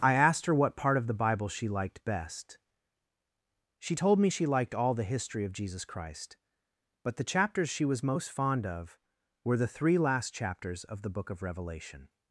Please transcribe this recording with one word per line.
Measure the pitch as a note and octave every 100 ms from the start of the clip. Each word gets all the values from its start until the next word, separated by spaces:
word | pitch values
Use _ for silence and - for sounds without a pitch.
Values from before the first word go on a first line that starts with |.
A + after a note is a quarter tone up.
I | C3
asked | C3 D3+ E3 -
her |
what | D3 C#3+
part | - C#3 C3+
of |
the | A#2+
Bible | G#2+ A2+ G#2+ G#2
she | - A2
liked | G2 F#2+ -
best. | - F#2+ D#2+ - - - _ _ _ _ _ _ _ _ _ _ _ _
She | -
told | E3 F#3 G3+
me | G3
she | -
liked | D#3 C3+ A#2+
all | A2 B2
the | A#2
history | G2 B2+ - A2+
of | G2+
Jesus | F#2+ G2 F2+
Christ, | - - D#2+ D#2 - - _ _ _ _ _ _
but | A#2+
the | A#2
chapters | B2+ F#3 G#3 - D#3+
she | -
was | C#3+ C3+
most | C3+ C3+ -
fond | - C3+ C3+ G2+
of | E2+ E2+ - _ _ _ _
were | A#2+ A#2+
the | A#2+
three | - D#3 F3
last | D3 C3 -
chapters | - G#2 F2+ F#2 F2+
of | - G2+
the | G#2
Book | F#2+ -
of | F#2+
Revelation. | F#2+ F2 F2 D#2+ - C#2+ C#2 _ _